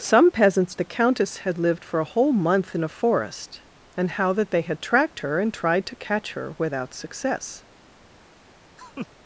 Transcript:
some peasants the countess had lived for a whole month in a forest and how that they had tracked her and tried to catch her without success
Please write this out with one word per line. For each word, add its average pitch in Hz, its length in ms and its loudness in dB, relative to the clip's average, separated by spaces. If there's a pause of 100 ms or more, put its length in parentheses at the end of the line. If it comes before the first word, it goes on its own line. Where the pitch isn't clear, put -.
some 294 300 6
peasants 196 460 4
the 170 60 -2
countess 233 540 0
had 175 200 -4
lived 170 260 0
for 165 160 -2
a 156 120 -4
whole 269 200 2
month 185 440 2
in 165 80 0
a 160 40 -4
forest - 760 -2 (360)
and 180 140 0
how 190 220 0
that 208 180 0
they 170 100 2
had 160 180 -6
tracked 277 420 0
her 147 180 -2
and 220 120 0
tried 170 360 0
to - 80 -14
catch - 380 -6
her 135 260 -8
without 139 340 -4
success - 680 -8 (1600)